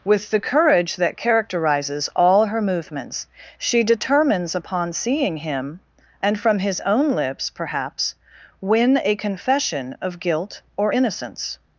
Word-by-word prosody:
With 210 +1 +1
the 215 - +3
courage 255 - +3
that 180 -2 0
characterizes 155 - 0
all 190 +5 +6
her 220 +1 -2
movements, 170 -7 -4 0.3
she 235 -1 +2
determines 230 - +2
upon 175 -1 -3
seeing 235 - -1
him, 150 0 -5 0.4
and 205 +1 +1
from 215 -2 +2
his 195 -1 -1
own 260 +7 +2
lips, 130 +1 -2
perhaps, - - -3 0.5
win 235 +7 +4
a 205 +1 +2
confession 200 - -2
of 180 -1 -6
guilt 175 +2 -3
or 205 +1 0
innocence. 220 - -2
200 Hz, 130 wpm, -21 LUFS, 170-225 Hz, 0.5 s, all